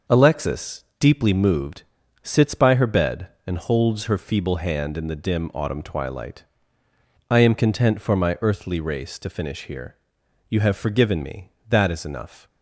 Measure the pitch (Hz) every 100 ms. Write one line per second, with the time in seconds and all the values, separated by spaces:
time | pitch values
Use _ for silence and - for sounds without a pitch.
0 | _ 123 147 160 90 62 - - _ _
1 | 147 147 110 92 98 78 71 - _ _
2 | _ _ - - 143 - 127 127 123 104
3 | 69 67 90 _ - 87 - 117 117 107
4 | 104 101 - 107 92 87 87 76 73 76
5 | 80 76 95 87 82 67 73 69 - 73
6 | 67 65 58 - _ _ _ _ _ _
7 | _ _ _ 120 117 113 110 - 120 104
8 | - 95 87 87 110 101 - 87 78 71
9 | 69 - - - 73 69 - 67 64 _
10 | _ _ _ _ _ 107 104 98 113 104
11 | 110 87 67 - 90 _ _ 110 95 82
12 | 78 67 57 - _ _